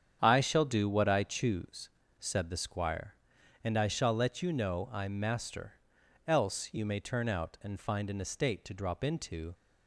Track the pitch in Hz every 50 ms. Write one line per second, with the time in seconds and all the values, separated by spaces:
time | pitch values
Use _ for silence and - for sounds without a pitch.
0 | _ _ _ _ - 113 120 135 135 - - 156 156 135 117 107 104 101 101 104
1 | 104 98 98 101 101 - - - - 120 101 87 - - - - - - _ _
2 | _ _ _ _ - - - 101 87 85 90 85 - - - 92 87 80 80 -
3 | - - - _ _ _ _ _ - - _ _ - 113 110 110 107 104 - -
4 | 135 117 113 110 120 123 - - 180 180 165 131 107 95 87 87 95 104 117 101
5 | 98 98 101 101 104 110 120 113 - - - 85 85 - - _ _ _ _ _
6 | _ _ _ _ _ - 160 143 107 98 - - - - - - 107 104 101 101
7 | - - - 120 117 117 101 87 80 82 - _ - 101 101 95 - - 104 101
8 | 104 98 101 98 92 - - _ 147 131 101 - _ - 95 95 98 90 87 -
9 | - 139 165 156 - - 92 80 80 82 85 _ _ _ _ _ _